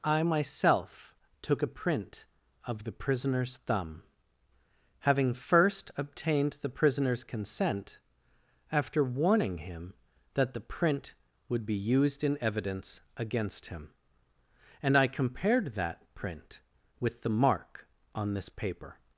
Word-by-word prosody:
"I 155 +1 +3
myself 155 -4 +2 0.3
took - - 0
a - - +2
print - - -3 0.4
of 110 -3 -6
the - - -6
prisoner's 130 -1 -1
thumb 95 -10 -3 1.0
having 140 -3 +3
first 175 +10 +4
obtained 145 +1 0
the 140 - -3
prisoner's 130 -2 +2
consent 105 -3 -3 0.7
after 145 +1 +2
warning 135 - +2
him 85 +2 -11 0.4
that 130 -2 +2
the - - -6
print 150 -5 -1 0.3
would 120 -2 -1
be 105 -1 -1
used 135 +8 +2
in 145 0 +2
evidence 100 -4 -3 0.2
against 110 -3 -2
him 75 -5 -12 0.9
and 140 0 +5
I 135 -1 +8
compared 140 - +1
that 85 -4 -3
print - - -9 0.4
with 120 -1 -3
the 115 - -1
mark 125 +5 +2 0.3
on 105 -1 -2
this 100 -2 -4
paper. - - -8
125 Hz, 120 wpm, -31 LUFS, 105-145 Hz, 1.0 s, I